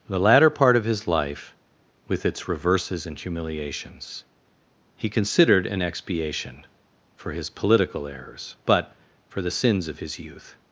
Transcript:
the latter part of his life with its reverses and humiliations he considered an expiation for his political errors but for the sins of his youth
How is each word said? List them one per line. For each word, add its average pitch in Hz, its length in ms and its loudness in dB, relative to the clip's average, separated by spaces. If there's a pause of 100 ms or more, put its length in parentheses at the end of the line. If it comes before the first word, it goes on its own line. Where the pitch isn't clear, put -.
the 95 120 -2
latter 123 300 6
part 131 260 4
of 110 100 2
his 110 220 -2
life 76 480 -2 (520)
with - 180 -2
its - 220 -2
reverses 87 580 -2
and 78 120 -10
humiliations 80 1040 -8 (720)
he 113 120 -4
considered 104 580 4
an 98 160 -2
expiation 80 840 -6 (480)
for - 180 -10
his 80 180 -6
political 98 560 2
errors - 500 -14 (100)
but 98 300 2 (300)
for - 160 -6
the 90 80 -2
sins 95 380 0
of 76 100 -10
his - 200 -10
youth 80 400 -16 (140)